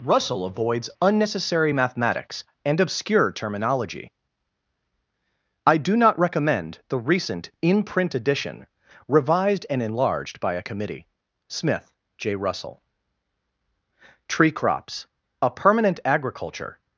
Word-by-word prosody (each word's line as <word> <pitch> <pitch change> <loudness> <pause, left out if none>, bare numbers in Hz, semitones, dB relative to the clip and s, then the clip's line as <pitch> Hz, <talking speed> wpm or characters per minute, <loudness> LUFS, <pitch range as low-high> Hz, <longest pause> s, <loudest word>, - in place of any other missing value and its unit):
Russell 90 - +1
avoids 115 +5 -3
unnecessary 195 -5 +2
mathematics 125 -5 -1 0.2
and 145 +5 +1
obscure 205 +4 +2
terminology. 110 +3 -4 1.5
I 150 - +8
do 180 +6 0
not 225 -4 +6
recommend 150 - 0
the 135 - -2
recent 125 - -1
in 185 +6 +3
print 185 -5 -1
edition, 135 +2 -2 0.4
revised 170 +7 +3
and 135 -4 -1
enlarged 115 +4 -2
by - - -1
a 90 - -5
committee. 105 0 -8 0.4
Smith, - - -3 0.2
J. 105 -2 -3
Russell. 100 0 -6 1.5
Tree 160 -2 +4
Crops: - - -3 0.3
a - - +4
Permanent 200 -2 +4
Agriculture. - - -3
150 Hz, 105 wpm, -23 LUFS, 115-185 Hz, 1.5 s, I